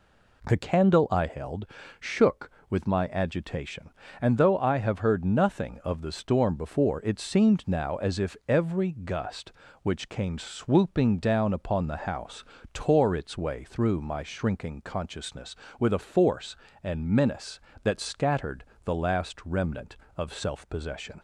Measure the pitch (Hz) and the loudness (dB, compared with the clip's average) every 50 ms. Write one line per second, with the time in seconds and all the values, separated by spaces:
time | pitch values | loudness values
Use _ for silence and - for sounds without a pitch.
0 | _ _ _ _ _ _ _ _ - - 120 - - - - 180 190 190 170 165 | _ _ _ _ _ _ _ _ 0 0 0 0 2 2 4 6 6 8 6 6
1 | 151 - - 90 82 - - 139 135 135 - 98 104 - - - - - - _ | 4 4 2 2 2 0 -4 -8 -8 -8 -8 -10 -10 -12 -16 -20 -20 -20 -20 _
2 | - - - - 233 - - _ - - _ _ _ _ - 92 - 101 95 92 | -12 -10 4 4 4 4 4 _ -16 -20 _ _ _ _ -2 0 2 2 2 2
3 | 90 87 - 95 95 85 - 92 82 - - 82 71 - - - - - _ _ | 0 0 0 -2 -2 0 -2 -6 -6 -6 -8 -8 -8 -8 -12 -14 -16 -20 _ _
4 | - - - - 123 123 120 113 151 185 196 - 123 127 139 135 104 110 104 92 | -20 -20 -10 -2 2 2 4 6 6 4 4 4 2 0 0 2 0 -2 -2 2
5 | 104 113 107 92 82 92 104 139 185 202 - - 85 60 60 - - 90 87 82 | 2 2 2 4 2 2 4 4 2 2 0 -4 -8 -8 -8 -8 -4 -4 -4 -4
6 | 80 78 76 - - - 123 131 127 101 85 101 120 - - 143 143 113 69 76 | -4 -8 -8 -10 -2 0 2 4 4 2 0 -2 -6 -4 0 2 2 2 0 0
7 | - 110 104 - - - - 190 220 220 208 175 - - 87 82 73 69 82 - | -2 -4 -4 -4 -6 0 2 4 6 6 4 4 2 -2 -2 0 0 -2 -4 -2
8 | 104 98 90 101 98 90 - - _ - 120 160 170 165 170 190 190 185 160 117 | -2 -2 0 0 -2 -4 -4 -10 _ 0 2 2 2 0 -2 -2 -2 -2 -4 -8
9 | 92 87 92 80 62 55 - - - - _ - - - - _ _ 101 92 - | -8 -6 -6 -6 -6 -8 -10 -14 -16 -18 _ -20 -20 -20 -20 _ _ -2 -2 -2
10 | - _ - - 101 90 82 80 - - - - - - 131 180 196 - _ 156 | -6 _ -6 -4 -4 -4 -4 -6 -8 -12 -14 -12 -2 4 4 4 4 4 _ 2
11 | 131 117 104 87 - 113 110 110 110 104 98 85 _ - 104 95 90 78 76 73 | 4 4 2 2 2 2 2 2 2 0 0 -2 _ -2 0 0 0 -2 -4 -6
12 | - 98 85 65 60 - - - - - - - - - _ - - - 151 156 | -6 -6 -6 -6 -8 -12 -16 -20 -20 -20 -20 -20 -20 -14 _ -4 0 4 4 4
13 | 135 104 90 78 76 - - - 85 78 67 62 67 - - - 117 113 101 80 | 4 4 2 -2 -4 -6 -8 -6 -4 -4 -4 -6 -12 -10 -2 0 2 2 2 0
14 | 76 76 73 73 71 - - - - 110 98 - - 82 76 67 _ - - 98 | -2 -4 -6 -6 -8 -10 -8 -2 -2 -2 -2 -2 -4 -10 -10 -10 _ -6 -6 -6
15 | 87 - - 80 - - - - - - - - - - - - 120 113 101 98 | -6 -6 -10 -12 -12 -12 -12 -14 -16 -16 -18 -18 -20 -20 -4 0 2 2 2 0
16 | - - - 185 180 139 76 - - - - - - - _ - - 98 85 80 | -2 0 2 4 4 4 2 -2 -10 -16 -18 -18 -20 -20 _ -10 -8 -6 -4 -4
17 | 80 82 95 254 285 226 - - - - - - _ - - - _ 110 98 - | 0 4 4 4 4 4 0 -4 -12 -16 -18 -18 _ -20 -20 -4 _ -2 -2 -2
18 | - - - - 143 143 143 - - 73 67 64 - _ _ _ _ 95 85 85 | -6 -12 -4 -2 0 0 0 0 -4 -6 -8 -10 -14 _ _ _ _ -4 -2 0
19 | 82 90 92 90 87 - - - - 85 87 95 92 85 73 - - - - - | 0 0 0 0 -2 -4 -12 -14 -8 -2 0 0 0 0 -2 -6 -10 -14 -20 -20
20 | - _ _ - 85 82 - - - 87 69 - - _ - 82 76 78 69 - | -20 _ _ -6 -6 -6 -6 -6 -4 -4 -4 -6 -10 _ -8 -6 -6 -6 -8 -8
21 | - - - - | -12 -16 -16 -16